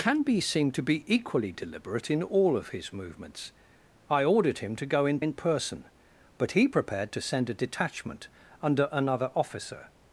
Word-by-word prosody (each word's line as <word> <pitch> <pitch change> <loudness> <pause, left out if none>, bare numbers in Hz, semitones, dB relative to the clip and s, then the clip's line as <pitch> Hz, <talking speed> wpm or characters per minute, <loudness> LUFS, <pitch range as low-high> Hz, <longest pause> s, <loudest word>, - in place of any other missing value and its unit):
Canby 275 -8 +3
seemed 145 -5 +2
to 155 - -2
be 155 +2 0
equally 125 - +1
deliberate 85 - -7
in 155 +2 +1
all 195 -1 +3
of - - -8
his - - -9
movements. 90 -4 -12 0.6
I 145 -2 +4
ordered 205 +8 +4
him 105 +3 -6
to 140 - -6
go 140 0 +3
in 145 0 +1
in 155 0 -1
person; 160 -3 -2 0.5
but - - -1
he 215 +10 +6
prepared 105 - -2
to - - -3
send 125 -3 -1
a - - -3
detachment - - -5 0.3
under 145 -1 +3
another 130 -3 0
officer. - - -5
145 Hz, 170 wpm, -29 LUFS, 130-170 Hz, 0.6 s, he